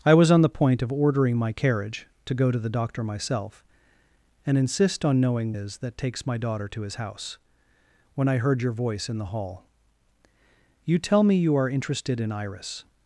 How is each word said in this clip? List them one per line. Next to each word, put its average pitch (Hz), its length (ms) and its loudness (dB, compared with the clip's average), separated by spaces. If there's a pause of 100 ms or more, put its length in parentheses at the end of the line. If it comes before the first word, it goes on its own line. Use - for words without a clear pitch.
I 156 80 8
was 165 180 8
on 170 100 8
the 160 80 6
point 131 320 2
of 120 100 -4
ordering 139 440 2
my 113 160 0
carriage, 110 560 -2 (180)
to - 80 -6
go 127 180 2
to 120 80 -2
the 113 100 -4
doctor 117 340 -4
myself, 107 600 -6 (840)
and 139 120 2
insist 135 460 0
on 139 160 4
knowing 120 340 0
is 104 280 -10
that 120 180 -10
takes 123 300 -8
my 120 100 -4
daughter 110 320 -6
to 110 140 -10
his 101 140 -10
house, 101 400 -12 (800)
when 135 140 0
I 131 100 2
heard 127 240 0
your 123 100 -2
voice 113 360 -4
in 113 100 -6
the 104 80 -8
hall. 95 360 -8 (1200)
You 170 140 2
tell 208 240 2
me 202 120 4
you 165 220 2
are 131 120 0
interested 131 520 -4
in 110 120 -4
Iris. 104 520 -10 (220)